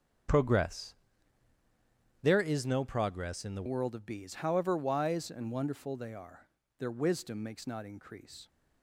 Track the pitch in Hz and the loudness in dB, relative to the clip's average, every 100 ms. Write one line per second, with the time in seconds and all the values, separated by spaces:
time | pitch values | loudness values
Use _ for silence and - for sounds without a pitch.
0 | _ _ - 147 127 110 82 - - - | _ _ 4 4 6 4 4 -4 -14 -18
1 | _ _ _ _ _ _ _ _ _ _ | _ _ _ _ _ _ _ _ _ _
2 | _ _ 131 196 160 147 127 131 135 123 | _ _ 6 6 4 0 2 0 2 0
3 | 104 90 87 87 104 98 120 127 127 113 | 0 0 -4 -4 -6 -4 -2 0 -2 -4
4 | 104 104 95 - 160 180 180 175 135 139 | -8 -10 -10 -4 0 2 2 0 2 2
5 | 156 170 - 120 113 123 143 139 139 131 | 2 0 -4 -6 -4 -2 -2 -2 -6 -6
6 | 117 107 87 82 - _ _ _ 127 117 | -8 -10 -12 -18 -20 _ _ _ -4 2
7 | 156 180 - 107 110 110 - 113 104 101 | 2 2 -2 -6 -6 -6 -6 -6 -8 -12
8 | - 104 - - - _ _ _ | -14 -16 -16 -20 -20 _ _ _